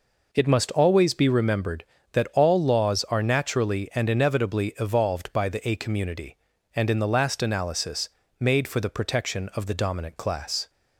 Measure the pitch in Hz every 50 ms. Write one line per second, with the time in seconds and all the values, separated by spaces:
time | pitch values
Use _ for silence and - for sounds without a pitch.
0 | _ _ _ _ _ _ _ - 131 139 135 120 - - - 151 147 175 190 190
1 | 185 165 - - 139 135 127 120 113 110 107 101 92 92 82 80 - _ _ _
2 | _ _ - 123 113 - - 139 147 160 180 190 160 135 120 113 107 104 104 -
3 | - - 117 110 107 113 123 139 147 - - 127 113 104 101 98 98 - - 123
4 | 113 110 113 120 135 147 135 131 117 101 104 107 101 104 - - 113 101 110 117
5 | 110 101 90 87 - - _ 110 101 98 90 107 - 120 113 - - 113 107 101
6 | 98 90 85 82 76 65 - _ _ _ _ _ _ _ _ 117 113 110 113 110
7 | 107 104 110 127 139 135 - - 123 110 107 95 90 87 85 - - 90 76 -
8 | - - _ _ _ _ _ _ 123 127 131 139 135 - - 120 107 101 _ -
9 | 104 - - 123 - - - 98 92 98 - 117 101 95 101 92 107 95 92 90
10 | 80 80 - - - 101 85 76 73 - - - - _ _ _ _ _ _